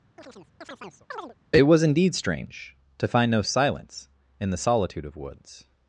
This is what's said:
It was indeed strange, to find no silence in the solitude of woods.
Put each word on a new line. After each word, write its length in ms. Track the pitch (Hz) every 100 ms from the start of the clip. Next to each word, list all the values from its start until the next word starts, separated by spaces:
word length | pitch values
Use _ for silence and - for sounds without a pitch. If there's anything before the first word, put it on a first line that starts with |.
| _ - 294 208 165 _ 320 269 196 - _ - 294 - _
It 160 | 156 139
was 140 | 165
indeed 320 | 160 147 185 -
strange, 580 | - 73 - - - _ _ -
to 80 | 107
find 240 | 120 120
no 100 | 113
silence 680 | 98 127 139 80 - - - _ _ _
in 100 | 98
the 60 | 90
solitude 480 | - 120 90 -
of 100 | 73
woods. 520 | 76 69 - - - _ _